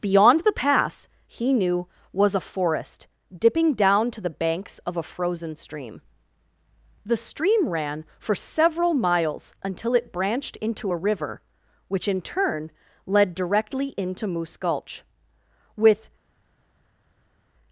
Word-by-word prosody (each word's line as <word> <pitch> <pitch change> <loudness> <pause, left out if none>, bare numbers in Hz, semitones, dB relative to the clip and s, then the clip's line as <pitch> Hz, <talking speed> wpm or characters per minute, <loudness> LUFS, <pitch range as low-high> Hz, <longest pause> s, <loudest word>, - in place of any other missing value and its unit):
Beyond 205 +9 +7
the 430 - +4
pass, 285 -7 +1 0.2
he 255 +3 -1
knew, 180 -6 +1 0.2
was 200 +1 +3
a 195 - +2
forest, 175 -3 -3 0.3
dipping 310 - +4
down 210 +1 +4
to 220 - -9
the 180 -3 -3
banks 165 +4 -3
of 175 0 -7
a 165 - -1
frozen 170 -2 -4
stream. 135 -7 -9 1.0
The 235 +2 +1
stream 340 - +2
ran 155 -2 -3 0.2
for 210 - -1
several 335 - +3
miles 175 - 0
until 195 +6 -2
it 240 - +1
branched 200 +9 -2
into 215 -2 -3
a 175 - -1
river, 190 -4 -3 0.5
which 190 +1 -2
in 190 -2 0
turn 160 - -2 0.3
led 200 -2 +4
directly 210 +10 -1
into 185 +2 -4
Moose 170 -3 -4
Gulch. - - -4 0.7
With 220 0 +4
200 Hz, 130 wpm, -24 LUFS, 175-235 Hz, 1.0 s, Beyond